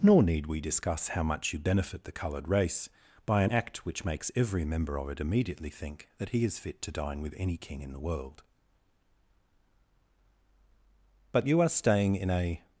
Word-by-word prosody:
Nor 200 -2 +11
need 80 -5 +1
we 80 0 -3
discuss 80 +2 0
how 90 - -1
much 80 +2 0
you 80 - -5
benefit 95 +4 0
the - - -10
colored 70 0 -6
race 95 -2 +2 0.4
by 105 -3 +5
an 95 - +3
act 120 -2 -1
which - - -5
makes - - -3
every 100 -9 +1
member 80 -2 -2
of 70 0 -5
it 70 - -8
immediately 85 -2 -1
think 75 +1 -12
that 100 - -6
he 120 0 +1
is 105 -8 0
fit - - -10
to - - -5
dine 75 -1 -5
with 75 0 -7
any 95 -2 -2
king 70 -4 -11
in 70 -1 -11
the 70 - -12
world. 75 -3 -6 2.9
But 120 0 +3
you 155 +5 +6
are 170 - +6
staying 105 -12 +4
in 95 -1 -1
a 90 -2 -1
85 Hz, 190 wpm, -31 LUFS, 75-100 Hz, 2.9 s, Nor